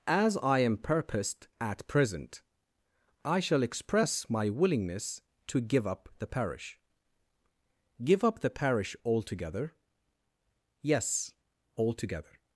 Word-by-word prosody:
As 200 +5 +5
I 135 0 +4
am 120 -4 +4
purposed 115 -8 -1
at - - -5
present 105 - +1 0.8
I 170 +5 +2
shall 170 -6 +3
express 130 - +1
my 110 -2 +1
willingness 105 - 0 0.2
to 135 - 0
give 120 +1 +2
up 95 -1 -6
the - - -6
parish." - - -5 1.2
"Give 190 - +5
up 225 -1 +4
the - - +1
parish 120 -9 0
altogether?" 100 -8 -2 1.1
"Yes, - - +1 0.4
altogether." 115 +1 -3
120 Hz, 110 wpm, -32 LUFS, 105-160 Hz, 1.2 s, As